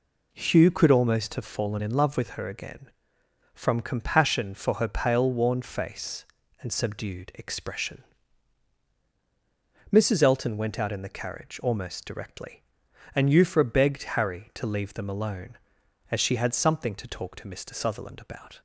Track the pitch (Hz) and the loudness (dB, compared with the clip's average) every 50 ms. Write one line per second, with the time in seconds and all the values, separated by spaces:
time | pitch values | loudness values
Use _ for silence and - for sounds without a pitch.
0 | _ _ _ _ _ _ _ - - - - 165 160 180 175 - 165 143 135 123 | _ _ _ _ _ _ _ -10 -4 6 8 8 8 8 8 6 6 8 8 6
1 | 127 117 113 110 104 - - - - - - - 107 104 104 104 104 104 117 139 | 6 4 2 0 -2 -4 -8 -8 -8 -6 -4 -4 -2 -2 -2 -2 -2 -2 2 2
2 | 147 143 139 131 120 - - - 101 98 101 - - - - 139 139 - _ _ | 2 2 0 -2 -4 -4 -6 -8 -8 -8 -8 -10 -12 -14 -14 -16 -20 -20 _ _
3 | _ _ _ _ _ _ _ _ _ _ _ - - - 117 117 107 - 135 117 | _ _ _ _ _ _ _ _ _ _ _ -2 0 0 0 0 -2 -4 -4 -4
4 | - - - 156 147 - - - 107 98 95 - - - 110 - 117 107 - - | -4 2 4 4 4 4 0 -2 -4 -6 -10 -4 -2 -2 0 0 -2 -2 -2 -2
5 | - 127 120 120 127 131 127 117 117 123 123 127 123 - - - 90 82 - - | 0 2 2 4 2 2 2 2 2 2 2 0 -4 -6 -6 -6 -6 -6 -8 -12
6 | - - - - - _ _ _ _ _ _ _ - 120 - - 123 107 104 - | -12 -10 -12 -12 -14 _ _ _ _ _ _ _ -8 -6 -4 -2 -2 -4 -4 -6
7 | 110 101 92 90 92 - - - - - - - - - - - - - - - | -6 -6 -6 -8 -12 -14 -16 -14 -10 -10 -10 -8 -8 -8 -6 -6 -6 -6 -8 -14
8 | - _ _ _ _ _ _ _ _ _ _ _ _ _ _ _ _ _ _ _ | -20 _ _ _ _ _ _ _ _ _ _ _ _ _ _ _ _ _ _ _
9 | _ _ _ _ _ _ _ _ _ _ _ _ _ _ _ _ _ - - 214 | _ _ _ _ _ _ _ _ _ _ _ _ _ _ _ _ _ 6 6 6
10 | 214 - 226 151 147 135 131 - - 123 107 104 110 107 104 - 110 104 104 95 | 6 6 4 6 6 6 6 4 0 -4 -2 -2 -4 -4 -2 -2 -2 -2 -2 -6
11 | 95 98 - - - 92 - - - - - - - 127 117 104 92 87 - - | -8 -10 -10 -8 -10 -8 -10 -10 -14 -14 -14 -4 0 0 0 0 -2 -6 -8 -12
12 | - - 95 98 98 - _ - - - - _ _ _ _ _ _ _ _ _ | -10 -10 -10 -10 -10 -12 _ -14 -14 -14 -14 _ _ _ _ _ _ _ _ _
13 | - - - 143 139 139 143 165 185 - - 160 139 117 - 135 135 143 139 - | -20 -4 0 2 4 6 6 6 6 6 4 2 2 4 4 4 4 4 0 -4
14 | - - - 131 110 98 90 87 107 - _ - - 110 104 104 101 98 - - | -10 -4 -2 -2 -2 -2 -4 -8 -14 -16 _ -6 -4 -2 -2 -2 -4 -4 -6 -8
15 | 101 98 98 101 107 107 98 92 101 - 120 - _ _ _ _ _ _ _ _ | -6 -6 -4 -4 -4 -4 -6 -6 -10 -14 -16 -20 _ _ _ _ _ _ _ _
16 | _ _ - 113 - - 127 113 120 123 - - - 160 160 - - 120 98 - | _ _ -2 -2 0 0 0 2 2 0 0 2 2 2 2 2 -4 -6 -6 -6
17 | - - - - 95 90 - - - 101 92 - - - - - - 113 104 - | -12 -14 -8 -8 -8 -10 -10 -12 -12 -12 -12 -12 -14 -12 -10 -4 -4 -4 -4 -4
18 | - - 101 - - _ - - - - - - | -10 -14 -14 -16 -14 _ -16 -16 -16 -20 -20 -20